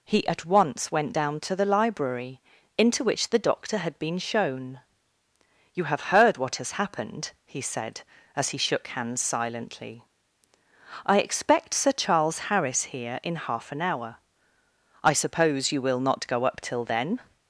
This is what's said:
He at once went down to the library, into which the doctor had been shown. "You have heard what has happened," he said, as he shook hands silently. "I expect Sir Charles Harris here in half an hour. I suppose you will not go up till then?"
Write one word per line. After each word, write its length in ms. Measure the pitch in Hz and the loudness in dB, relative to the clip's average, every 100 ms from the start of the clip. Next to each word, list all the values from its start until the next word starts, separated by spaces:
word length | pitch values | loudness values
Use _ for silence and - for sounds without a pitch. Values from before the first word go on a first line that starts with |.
He 240 | - 214 - | 2 0 2
at 180 | 170 | -4
once 460 | 160 202 170 117 - | 4 6 6 0 -2
went 220 | 160 151 | -2 0
down 280 | 156 147 151 | 0 0 -2
to 140 | - | -4
the 100 | 185 | 0
library, 760 | 202 202 233 196 135 123 127 131 _ _ _ - | 2 2 2 0 -4 -4 -8 -14 _ _ _ 4
into 260 | 233 - | 4 4
which 260 | 233 - - | 0 0 0
the 100 | 233 | 2
doctor 400 | 165 - - 208 | 2 0 -2 -4
had 200 | 170 - | -4 -4
been 180 | 156 175 | -4 -4
shown. 640 | - 226 170 131 127 131 _ _ _ _ _ _ _ _ _ | 0 0 0 -2 -8 -12 _ _ _ _ _ _ _ _ _
"You 100 | - | -6
have 300 | 147 147 - | -2 -2 4
heard 240 | 190 226 147 | 6 6 4
what 200 | 127 - | -4 -4
has 160 | 123 | -6
happened," 600 | - 196 - 113 - - _ _ | -4 -4 -4 -8 -8 -10 _ _
he 160 | 143 | -8
said, 400 | - 131 113 - - - _ - | -6 -6 -8 -12 -20 -20 _ -4
as 140 | 135 | -4
he 80 | 135 | -2
shook 300 | - 143 - | 0 0 -2
hands 340 | 131 117 123 | -6 -6 -4
silently. 840 | - 123 117 117 113 - 117 117 _ _ _ _ _ _ _ _ - - - | -2 -2 -4 -6 -10 -12 -14 -16 _ _ _ _ _ _ _ _ -18 -6 2
"I 140 | 202 | 4
expect 540 | - - - 320 - | 2 -4 4 2 4
Sir 200 | - - | 0 2
Charles 580 | - - 170 156 - - | 0 2 4 4 -2 0
Harris 320 | 202 139 127 | 0 2 -2
here 360 | - 135 120 127 | -4 -8 -6 -6
in 120 | - 165 | -6 -6
half 360 | - 139 - | -4 -6 -6
an 80 | 143 | -4
hour. 380 | 180 143 113 113 _ _ _ _ _ _ _ _ | -2 -2 -6 -12 _ _ _ _ _ _ _ _
I 120 | - | 2
suppose 580 | 147 151 - 160 139 - | 2 -2 2 2 2 -2
you 80 | 143 | 0
will 200 | 131 127 | 0 2
not 260 | 131 - - | 2 0 0
go 160 | 120 | 0
up 160 | 127 - | 0 -2
till 240 | - 120 | -6 -6
then?" 380 | 117 117 139 247 - _ | -2 -2 -2 -6 -8 _